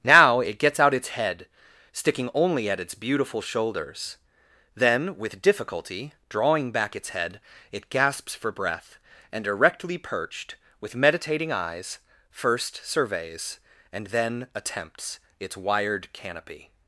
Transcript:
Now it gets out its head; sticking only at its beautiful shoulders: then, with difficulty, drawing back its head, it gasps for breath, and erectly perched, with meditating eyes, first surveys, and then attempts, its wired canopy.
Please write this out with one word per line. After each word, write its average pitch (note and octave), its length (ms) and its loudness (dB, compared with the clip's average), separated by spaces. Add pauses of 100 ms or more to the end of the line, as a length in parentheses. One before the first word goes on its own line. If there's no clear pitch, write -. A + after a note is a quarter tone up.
Now C3+ 360 10
it G#2+ 200 -4
gets D3 200 4
out C#3+ 160 6
its B2 140 -4
head; F#2 380 -4 (440)
sticking C3+ 420 -2
only C#3+ 380 2
at F#2 80 -2
its F2+ 160 -10
beautiful B2 460 -4
shoulders: G2 720 -6 (580)
then, B2 440 2
with G2+ 240 -8
difficulty, A2 720 -2 (160)
drawing C3 420 2
back A2 240 -2
its - 140 -8
head, F2 320 -4 (320)
it G#2 160 -10
gasps C#3 440 0
for A2 200 -6
breath, F2 440 -4 (360)
and A2 120 -6
erectly C#3+ 560 2
perched, - 540 -8 (240)
with - 160 -10
meditating D#3 560 2
eyes, F2 480 -6 (320)
first - 540 -2
surveys, E2+ 720 -4 (320)
and G2+ 160 -8
then A#2 480 -2
attempts, - 640 -10 (180)
its - 200 -10
wired G#2 560 -2
canopy. - 580 -14 (160)